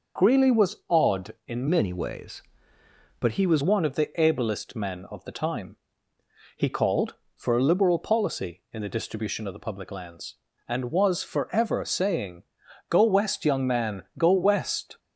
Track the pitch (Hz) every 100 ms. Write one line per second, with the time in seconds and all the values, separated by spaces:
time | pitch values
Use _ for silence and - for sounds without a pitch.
0 | _ - 202 269 262 226 190 - _ 170
1 | 127 98 92 - - 120 135 175 101 90
2 | 67 52 - - _ _ _ _ _ _
3 | _ _ 120 110 185 151 151 208 160 156
4 | 151 - 160 135 113 104 - 113 101 90
5 | 92 98 - - 160 143 92 - _ _
6 | _ _ _ _ - _ 139 - 104 107
7 | 214 - _ _ - 120 135 185 185 170
8 | - 226 196 - 90 85 _ 110 104 113
9 | - 104 104 - 107 95 - 98 92 98
10 | 87 85 - - _ _ - 123 123 165
11 | 202 175 - 151 127 202 233 110 87 -
12 | 190 160 98 87 _ _ - - _ 185
13 | 220 196 214 - 151 135 131 123 113 98
14 | - - 165 190 180 202 - - - -
15 | _